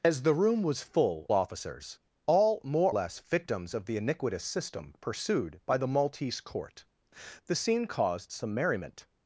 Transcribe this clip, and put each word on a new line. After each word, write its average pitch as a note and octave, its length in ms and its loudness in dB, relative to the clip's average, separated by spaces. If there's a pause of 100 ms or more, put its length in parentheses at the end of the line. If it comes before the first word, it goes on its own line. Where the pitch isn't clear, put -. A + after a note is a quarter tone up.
As D#3 200 4
the D#3 100 6
room G#3+ 300 4
was D3+ 180 0
full F2+ 500 0
officers, F2+ 680 -2 (260)
all G#3 380 4
more D#3+ 280 2
less F#2+ 300 -2
victims A2 540 -2
of G#2 120 -4
the A2+ 100 -2
iniquitous G#2 480 -2
system - 560 -8
pursued A2 680 -2
by C3 120 2
the B2+ 100 -2
Maltese C#3 540 -2
Court, - 420 -10 (640)
the F3 100 -2
scene A#3 320 0
caused F#2 460 -2
some G#2+ 240 -6
merriment. A2+ 500 -4 (220)